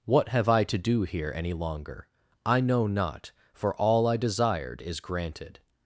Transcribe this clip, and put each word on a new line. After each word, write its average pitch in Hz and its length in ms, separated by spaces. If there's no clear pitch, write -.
What 127 240
have 117 200
I 113 160
to - 120
do 113 260
here 78 320
any 82 180
longer? 78 540
I 120 140
know 123 280
not, 98 440
for - 220
all 113 320
I 117 100
desired 104 640
is 82 180
granted. 82 600